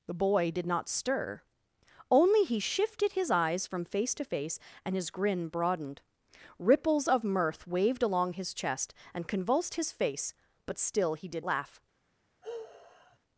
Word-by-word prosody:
The - - -6
"boy" 195 -1 +2
did 180 +1 -4
not 175 -1 -2
stir. 265 +1 +1 0.7
Only 370 +11 +7
he 240 - -2
shifted 410 - 0
his 375 -3 -1
eyes 170 +2 +2
from 180 -2 -5
face 205 +7 0
to 290 - -6
face 155 - -3 0.3
and 190 -1 -3
his 180 -4 -1
grin 185 -3 -2
broadened. 170 -4 -3 0.6
Ripples 285 - +4
of 255 -3 +3
mirth 180 -5 -1
waved 210 +9 +1
along 180 -5 +1
his 180 -1 -3
chest 130 - -3 0.2
and 175 -2 -7
convulsed 250 - 0
his 330 -2 +1
face, - - -2 0.3
but - - -7
still 180 -7 +4
he 160 +4 -11
did 165 0 -8
laugh. 180 - -3
190 Hz, 155 wpm, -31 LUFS, 175-260 Hz, 0.7 s, Only